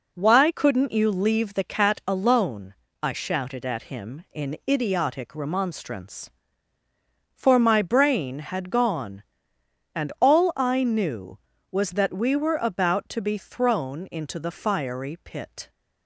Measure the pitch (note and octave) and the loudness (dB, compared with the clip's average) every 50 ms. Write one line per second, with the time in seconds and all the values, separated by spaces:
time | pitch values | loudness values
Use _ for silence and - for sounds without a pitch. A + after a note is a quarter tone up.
0 | _ _ _ F3+ F3+ G#3+ A3+ B3+ C#4+ E4 - - - C#4+ A3+ B3 C#4 - - A3 | _ _ _ 0 4 6 6 6 6 4 2 4 2 4 4 4 0 2 2 2
1 | G#3+ A3 G3 F3+ G3 G#3+ A3 A3 A3+ G3+ - - F#3 - - - G#3 G3+ G#3 - | 2 2 2 2 0 2 2 0 -2 -2 -2 -4 -4 -4 0 0 2 2 2 -2
2 | _ - G3 F#3+ F#3+ A#3 B3+ A#3+ G3+ D3 A#2 G2+ F#2+ F#2+ - _ _ _ _ _ | _ -4 -2 0 2 4 4 4 2 0 -4 -8 -10 -14 -18 _ _ _ _ _
3 | - C#3 A#2+ - - - F3 C#3+ B2+ A#2+ - B2+ - C3 A#2+ A#2 - - C#3 A#2 | -4 -4 -4 -4 -4 -2 -2 -2 -2 -4 -8 -6 -4 -4 -4 -4 -6 -8 -8 -8
4 | G2 G#2+ C3 D#3+ - _ _ D3+ D3 C3+ C#3 - _ - C#4 B3 B3 G#3 F#3 F3+ | -8 -8 -10 -12 -14 _ _ -6 -6 -6 -6 -6 _ 0 0 0 2 0 0 0
5 | D#3+ C3 - C#3 A#2+ _ - D3+ C#3+ D3 E3+ F#3+ F#3+ F3+ D#3 - - - A#2+ G2 | 0 0 -2 -6 -10 _ -6 -6 -4 -2 -2 -2 -2 -2 -4 -8 -10 -8 -8 -8
6 | F#2 - - - - - _ _ _ _ _ _ _ _ _ _ _ _ _ _ | -8 -12 -16 -16 -16 -18 _ _ _ _ _ _ _ _ _ _ _ _ _ _
7 | _ _ _ _ _ _ _ _ - C4+ B3+ B3 A#3 A3+ A3 G#3+ G3 E3+ A3+ C4 | _ _ _ _ _ _ _ _ 4 4 6 6 6 4 4 4 2 2 4 4
8 | C#4+ D4 C#4 G3 C#3+ B2+ C3 C#3+ D3 - F#3 F#3+ F3+ F#3 G#3 A#3+ B3 A3+ F3 C#3+ | 4 4 2 0 -2 -4 -6 -8 -8 -6 -6 -6 -6 -2 0 0 2 2 0 -2
9 | A#2 G2 G2 G2 - _ _ _ _ _ _ _ _ _ _ _ _ _ _ D#3+ | -4 -6 -8 -12 -16 _ _ _ _ _ _ _ _ _ _ _ _ _ _ -6
10 | D3+ D3 - _ B3+ C4+ D4+ E4 F4+ F#4 - - B3+ B3 B3+ C4 C4 A#3+ A3 A3 | -6 -6 0 _ 4 6 6 6 4 2 0 0 0 0 2 0 0 0 0 0
11 | G3+ D#3 B2 G2+ F#2 G2 A2+ - _ _ _ _ _ _ - F#3+ G3+ - F3+ G3+ | 0 0 -2 -6 -8 -12 -16 -18 _ _ _ _ _ _ -2 -2 -2 0 0 0
12 | G3 - - F#3+ A3+ B3+ C#4 C#4+ D4 D#4 E4 - - A3+ F3+ - F#3 F3 F3 G#3 | 0 0 0 -2 0 0 0 0 0 -2 -2 0 -2 -4 0 0 0 2 0 0
13 | - _ - A#3 F#3+ G#3 G#3+ G3 - _ - - B3 B3 A3+ F3 C3+ C3 C3+ D#3 | -4 _ -8 -4 -4 -4 -4 -6 -8 _ -4 0 2 2 2 0 -2 -4 -6 -8
14 | F#3+ - - D#3+ D#3 - - E3 C#3+ E3+ - - - G#3+ G3+ E3+ C#3+ B2 B2 B2+ | -10 -8 -8 -8 -8 -6 -6 -4 -4 -4 -8 -2 -2 -2 0 0 -2 -2 -4 -4
15 | C3+ C#3 D#3+ - _ - - D3 A2+ _ _ - - _ _ _ _ _ _ _ | -6 -8 -8 -10 _ -10 -8 -8 -8 _ _ -18 -18 _ _ _ _ _ _ _
16 | _ | _